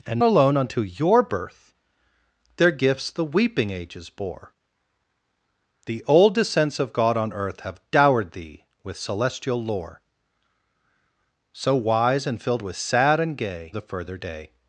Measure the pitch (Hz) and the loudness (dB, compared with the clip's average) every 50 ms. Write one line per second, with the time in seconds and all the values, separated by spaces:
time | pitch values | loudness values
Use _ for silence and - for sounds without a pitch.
0 | _ - 117 117 233 233 214 165 135 135 143 139 131 117 - 123 107 92 87 - | _ -4 0 2 2 4 6 6 6 6 4 2 -2 0 -2 -4 -4 -4 -4 -2
1 | 151 175 220 247 - - 104 90 90 - _ _ _ _ _ _ _ _ _ _ | 2 4 4 4 4 2 -4 -6 -6 -10 _ _ _ _ _ _ _ _ _ _
2 | _ _ _ _ _ _ _ _ _ _ _ - 170 175 160 131 131 131 135 135 | _ _ _ _ _ _ _ _ _ _ _ 2 2 2 2 2 2 2 2 0
3 | - - _ - 165 151 139 190 233 233 233 - 113 101 95 90 87 85 - 90 | -6 -10 _ -6 -6 0 0 0 0 2 0 -2 -2 -2 -4 -6 -8 -10 -14 -16
4 | 85 - _ - 101 90 80 - - - _ _ _ _ _ _ _ _ _ _ | -16 -16 _ -8 -8 -8 -8 -10 -16 -20 _ _ _ _ _ _ _ _ _ _
5 | _ _ _ _ _ _ _ _ _ _ _ _ _ _ _ _ _ - 113 113 | _ _ _ _ _ _ _ _ _ _ _ _ _ _ _ _ _ -8 -8 -6
6 | - - 143 170 196 220 190 233 202 - - 160 151 147 - - 139 117 - - | 0 4 6 6 6 6 4 2 -2 0 0 0 0 0 -2 -4 -6 -4 0 0
7 | 113 113 113 113 110 110 - 101 98 98 92 - - 95 87 _ _ _ - 147 | 2 2 2 0 -2 -4 -4 -6 -6 -6 -8 -8 -12 -12 -12 _ _ _ 4 6
8 | 143 143 135 117 101 85 - 95 82 78 76 - _ _ _ _ _ 98 92 - | 6 6 6 2 0 -4 -10 -14 -14 -14 -16 -20 _ _ _ _ _ -14 -12 -10
9 | - - 104 98 120 127 - - - 135 123 120 113 110 107 95 82 82 82 - | -8 -6 -4 -2 -2 -4 -4 -6 -6 -6 -4 -4 -4 -4 -6 -6 -6 -10 -16 -20
10 | _ _ _ _ _ _ _ _ _ _ _ _ _ _ _ _ _ _ _ _ | _ _ _ _ _ _ _ _ _ _ _ _ _ _ _ _ _ _ _ _
11 | _ _ _ _ _ _ _ _ _ _ _ - - 135 139 131 107 110 113 113 | _ _ _ _ _ _ _ _ _ _ _ -4 0 0 2 2 2 2 2 2
12 | 117 123 135 139 139 151 120 104 - 127 120 113 104 95 87 - - - - 120 | 2 2 0 0 -2 -4 -6 -4 -2 -2 -2 -2 -4 -8 -8 -8 -6 0 2 2
13 | 131 147 156 151 165 160 151 123 117 101 90 85 82 82 92 110 - _ - 92 | 4 4 2 2 0 -4 -4 -6 -6 -6 -6 -10 -12 -10 -10 -10 -8 _ -8 -8
14 | 87 85 95 90 - 90 80 78 76 - _ _ _ | -8 -8 -10 -10 -10 -10 -10 -10 -14 -16 _ _ _